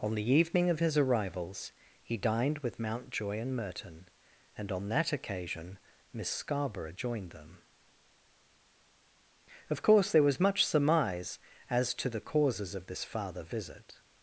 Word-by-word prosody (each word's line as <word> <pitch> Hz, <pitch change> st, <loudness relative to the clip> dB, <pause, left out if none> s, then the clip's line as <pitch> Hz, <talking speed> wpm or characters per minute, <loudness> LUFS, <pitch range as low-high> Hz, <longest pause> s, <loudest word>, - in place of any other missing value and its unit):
On 105 Hz, +1 st, -1 dB
the 105 Hz, +2 st, -2 dB
evening 170 Hz, +5 st, +5 dB
of 160 Hz, -, -1 dB
his 165 Hz, -2 st, +2 dB
arrivals 100 Hz, -, 0 dB, 0.3 s
he 115 Hz, -, -3 dB
dined 120 Hz, +8 st, +1 dB
with 120 Hz, -6 st, -5 dB
Mountjoy 110 Hz, -2 st, -3 dB
and 130 Hz, +4 st, -3 dB
Merton, 90 Hz, -5 st, -7 dB, 0.5 s
and 105 Hz, -1 st, -6 dB
on 95 Hz, +2 st, -3 dB
that 150 Hz, +7 st, +1 dB
occasion 90 Hz, -, -5 dB, 0.3 s
Miss -, -, -5 dB
Scarborough 135 Hz, -, -3 dB
joined 105 Hz, 0 st, -5 dB
them. 80 Hz, +2 st, -17 dB, 2.1 s
Of 150 Hz, -2 st, -3 dB
course 210 Hz, -2 st, +7 dB
there 155 Hz, -6 st, +7 dB
was 145 Hz, -2 st, +3 dB
much 195 Hz, +2 st, +5 dB
surmise 145 Hz, -, +2 dB, 0.3 s
as 125 Hz, 0 st, +2 dB
to 130 Hz, -, -2 dB
the 110 Hz, -3 st, -5 dB
causes 115 Hz, -, 0 dB
of 95 Hz, 0 st, -9 dB
this -, -, -6 dB
farther -, -, -5 dB
visit. -, -, -9 dB
115 Hz, 145 wpm, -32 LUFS, 95-145 Hz, 2.1 s, course